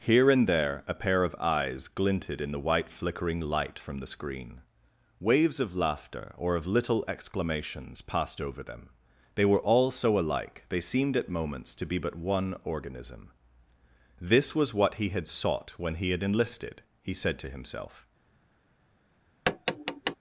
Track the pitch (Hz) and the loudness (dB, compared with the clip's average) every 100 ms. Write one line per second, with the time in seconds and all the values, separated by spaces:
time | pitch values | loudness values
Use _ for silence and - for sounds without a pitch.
0 | - 117 135 131 101 82 73 69 - 87 | 8 8 8 6 6 4 2 -2 -6 -4
1 | 95 92 87 - 82 76 69 65 - - | 2 2 2 0 0 0 -2 -6 -8 0
2 | 98 95 - 71 73 71 73 82 - - | 2 2 -2 -6 -4 -4 0 0 0 -6
3 | 87 - 87 82 76 76 71 - - 69 | -6 -2 -4 -2 -2 -2 -4 -10 -12 -8
4 | 67 - 73 65 58 62 _ _ _ _ | -8 -8 -8 -8 -12 -18 _ _ _ _
5 | _ _ 95 139 160 139 113 90 80 76 | _ _ 2 4 4 2 -2 0 0 -2
6 | - 60 - - 87 85 80 113 120 113 | -8 -14 -14 -4 0 0 2 2 2 0
7 | - 87 - 98 85 78 - - 64 64 | 0 -6 -6 -4 -2 -2 -4 -12 -12 -12
8 | - 87 78 - 71 67 64 58 - _ | -4 -2 -2 -4 -6 -8 -12 -14 -16 _
9 | _ _ _ - 101 101 - 120 131 - | _ _ _ 2 4 4 6 4 4 2
10 | 117 104 80 69 52 - _ 92 - 127 | 2 4 2 0 -4 -14 _ -2 0 2
11 | 139 131 - 85 78 67 62 - 80 87 | 2 0 -2 -4 -2 -4 -8 -8 -4 -2
12 | 82 85 87 98 95 - 90 78 69 64 | -4 -4 -2 0 -2 -4 -6 -6 -6 -12
13 | 62 58 50 _ _ _ _ _ _ _ | -12 -14 -18 _ _ _ _ _ _ _
14 | _ _ 87 120 143 160 143 107 98 - | _ _ 4 4 6 2 0 4 2 2
15 | 101 104 80 - 95 69 - - 85 82 | -2 -2 -2 0 0 -2 -6 -6 -4 -2
16 | 92 87 98 107 113 - - - _ _ | 0 0 2 2 0 -2 -10 -14 _ _
17 | - - 92 76 69 67 62 58 50 - | -6 -2 -2 -2 -8 -10 -8 -8 -12 -16
18 | _ _ _ _ _ _ _ _ _ _ | _ _ _ _ _ _ _ _ _ _
19 | _ _ _ _ - - - - - - | _ _ _ _ -4 -2 -6 -4 -8 -6
20 | - - | -8 -6